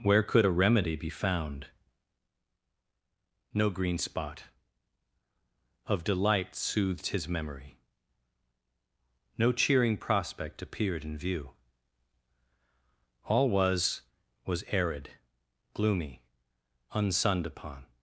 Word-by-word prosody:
Where 100 +1 +6
could 110 0 +5
a 95 - +5
remedy 95 -2 +4
be 80 +1 -6
found? 80 -8 -3 1.9
No" 105 0 +3
green 90 -2 0
spot'' - - -5 1.4
of 85 -5 -1
delight 100 -1 +1
soothed 95 -4 -1
his 95 -4 -3
memory; 75 -5 -6 1.6
no 115 +2 +4
cheering 120 -3 +4
prospect - - -2
appeared 90 -8 -3
in 75 0 -7
view; 85 -3 -4 1.7
all 125 +5 +3
was 95 - +2 0.4
was 90 0 -2
arid, 85 -8 -1 0.6
gloomy, 85 - -1 0.7
unsunned 95 -3 +2
upon. 75 -4 -11
95 Hz, 90 wpm, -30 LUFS, 80-105 Hz, 1.9 s, Where